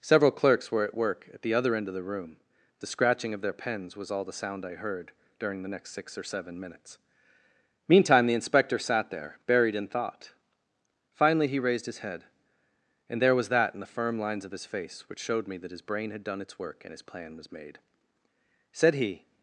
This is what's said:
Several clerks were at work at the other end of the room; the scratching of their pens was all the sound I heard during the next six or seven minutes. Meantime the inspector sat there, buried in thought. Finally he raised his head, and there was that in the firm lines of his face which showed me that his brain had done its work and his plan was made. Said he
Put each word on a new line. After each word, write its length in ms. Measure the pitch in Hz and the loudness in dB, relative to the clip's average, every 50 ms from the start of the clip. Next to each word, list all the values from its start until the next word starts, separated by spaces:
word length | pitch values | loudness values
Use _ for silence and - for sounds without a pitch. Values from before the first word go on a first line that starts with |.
Several 300 | - - 156 156 147 135 | 4 6 6 8 8 6
clerks 400 | - - - 139 123 113 - - | 4 6 6 6 6 4 2 -2
were 120 | 117 110 104 | 0 0 0
at 140 | 101 - | -2 -2
work 320 | 117 113 107 90 - - - | -2 -2 -2 -2 -4 -10 -20
at 120 | - - - | -18 -6 -2
the 100 | 113 110 | 0 0
other 220 | 120 127 127 113 | 2 2 2 0
end 120 | 110 104 | 0 -2
of 60 | 95 92 | -4 -6
the 80 | 95 | -6
room; 360 | 90 95 101 98 87 80 71 _ _ _ _ _ _ _ _ _ | -6 -6 -6 -6 -8 -10 -16 _ _ _ _ _ _ _ _ _
the 80 | - | -12
scratching 480 | - - - 123 120 120 - - 113 107 | -10 -2 2 2 2 2 2 -2 -6 -6
of 60 | 98 | -4
their 120 | 104 101 92 | -4 -6 -6
pens 420 | - - 123 113 101 92 90 - | -4 -8 -6 -6 -6 -8 -10 -12
was 140 | 104 98 - | -12 -8 -6
all 160 | 104 98 98 | -4 -4 -4
the 80 | 95 - | -6 -8
sound 320 | - - 98 98 98 95 | -8 -8 -6 -6 -8 -8
I 80 | 90 85 | -10 -10
heard 380 | 85 107 107 98 90 82 - _ _ _ _ _ _ | -8 -6 -6 -6 -6 -8 -14 _ _ _ _ _ _
during 220 | 113 104 98 95 | -6 -6 -4 -6
the 80 | 92 98 | -6 -8
next 220 | 98 90 _ - | -8 -10 _ -12
six 260 | - 101 92 - - | -12 -12 -12 -10 -12
or 60 | 98 90 | -12 -8
seven 340 | - - 98 85 87 87 | -6 -8 -8 -6 -8 -12
minutes. 420 | 90 95 90 80 - _ - - _ _ _ _ _ _ _ _ _ _ _ _ _ _ _ _ _ _ | -10 -12 -12 -14 -18 _ -20 -20 _ _ _ _ _ _ _ _ _ _ _ _ _ _ _ _ _ _
Meantime 400 | - 160 196 - - 143 123 120 | 8 8 8 10 8 6 6 6
the 80 | 120 117 | 4 2
inspector 460 | 113 - - - 139 131 - 131 113 | 0 0 4 4 4 4 4 -2 -4
sat 320 | - - 120 110 107 - | 0 0 0 0 0 -2
there, 280 | - 80 76 73 - _ _ | -8 -10 -10 -12 -16 _ _
buried 300 | - 123 123 120 110 104 | 2 4 4 4 2 0
in 140 | 104 104 98 | -4 -6 -4
thought. 420 | - 120 117 101 - _ - - _ _ _ _ _ _ _ _ _ _ _ _ _ _ _ _ _ | -4 -6 -6 -6 -10 _ -20 -20 _ _ _ _ _ _ _ _ _ _ _ _ _ _ _ _ _
Finally 360 | _ 151 156 165 160 151 131 | _ 4 4 6 4 2 0
he 100 | 139 135 | 0 0
raised 260 | 123 123 120 117 - | 0 0 0 0 -4
his 120 | 120 113 | -8 -10
head, 260 | - - 104 90 82 - _ _ _ _ _ _ _ _ _ _ _ _ _ _ _ _ _ | -8 -8 -8 -10 -10 -12 _ _ _ _ _ _ _ _ _ _ _ _ _ _ _ _ _
and 120 | 120 113 | -2 2
there 140 | 123 131 127 | 4 4 4
was 140 | 127 113 98 | 4 2 2
that 240 | 127 120 113 - - | 2 2 2 2 -2
in 80 | 101 | -10
the 40 | 95 | -14
firm 320 | - - 123 117 117 117 | -10 -6 -4 -2 -2 -2
lines 280 | 110 107 107 107 101 98 | -2 -2 -2 -4 -4 -6
of 80 | 95 98 | -8 -10
his 120 | 92 - | -12 -10
face 380 | - - 101 85 76 - - - | -8 -6 -8 -6 -8 -12 -18 -16
which 120 | _ - - | _ -14 -10
showed 300 | - - 117 113 98 98 | -4 -2 -2 -2 -2 -4
me 80 | 95 | -10
that 140 | 87 90 87 | -10 -10 -12
his 100 | 90 85 | -12 -12
brain 300 | _ - 104 104 110 110 | _ -6 -6 -4 -4 -6
had 120 | 104 104 98 | -8 -8 -8
done 180 | 107 98 98 | -8 -8 -8
its 160 | 98 - - | -8 -12 -10
work 280 | - 92 80 - _ - | -10 -10 -10 -10 _ -16
and 60 | 90 | -16
his 100 | 80 80 | -16 -16
plan 340 | - - - 90 85 80 80 | -18 -16 -14 -14 -12 -12 -14
was 140 | 80 76 - | -16 -16 -16
made. 260 | 87 78 73 76 71 - _ _ _ _ _ _ _ _ _ _ _ _ _ _ _ _ _ _ | -16 -16 -16 -16 -18 -20 _ _ _ _ _ _ _ _ _ _ _ _ _ _ _ _ _ _
Said 220 | _ - - 165 156 | _ 4 4 4 6
he 320 | 139 123 101 87 - _ _ _ _ | 4 -2 -2 -2 -8 _ _ _ _